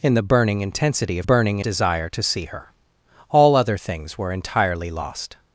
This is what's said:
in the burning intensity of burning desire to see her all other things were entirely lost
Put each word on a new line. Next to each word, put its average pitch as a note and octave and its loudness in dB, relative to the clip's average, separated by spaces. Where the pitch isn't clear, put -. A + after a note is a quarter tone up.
in C3 4
the A2+ 2
burning G#2 2
intensity G2 -2
of E2+ -4
burning G#2+ 2
desire F2+ -2
to - -8
see F2 -4
her - -14
all D3 6
other A2 2
things D#2+ -8
were F#2 -4
entirely F2+ -2
lost - -10